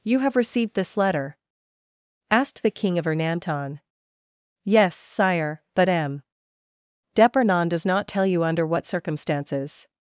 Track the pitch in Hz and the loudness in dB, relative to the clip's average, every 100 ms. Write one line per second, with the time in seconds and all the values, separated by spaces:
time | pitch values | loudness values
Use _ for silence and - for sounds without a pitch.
0 | 214 262 269 247 233 247 226 - 185 208 | 0 0 2 0 0 -2 -2 -2 -2 0
1 | 196 160 139 - _ _ _ _ _ _ | 0 0 -6 -12 _ _ _ _ _ _
2 | _ _ _ 220 277 - 220 - 196 175 | _ _ _ 0 0 -2 -2 0 -2 0
3 | 160 156 160 170 175 147 139 143 _ _ | 0 0 -2 -2 -4 -6 -6 -12 _ _
4 | _ _ _ _ _ _ - 214 190 - | _ _ _ _ _ _ 2 4 4 -2
5 | - - 190 175 151 156 _ - 180 175 | -8 -2 0 0 -2 -6 _ 0 2 2
6 | 147 143 _ _ _ _ _ _ _ _ | -2 -6 _ _ _ _ _ _ _ _
7 | _ - 233 269 226 180 170 170 185 190 | _ 4 4 4 2 2 2 -2 0 -2
8 | - 202 190 175 165 170 160 165 - 180 | -2 -2 0 0 0 0 0 -2 -2 -6
9 | 165 151 - 147 143 139 143 - - _ | -4 -6 -4 -4 -4 -6 -6 -10 -14 _